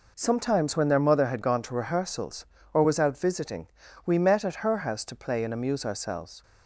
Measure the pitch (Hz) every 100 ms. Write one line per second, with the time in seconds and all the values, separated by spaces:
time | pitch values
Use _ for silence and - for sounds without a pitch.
0 | - - - 240 247 202 151 - 147 139
1 | 147 151 127 120 123 123 117 123 110 170
2 | 185 - 87 - - _ - 156 156 151
3 | 151 135 180 175 151 92 80 _ - -
4 | - 170 180 208 202 - 220 220 147 107
5 | - 120 - 120 113 113 127 139 117 101
6 | - 85 82 - _ _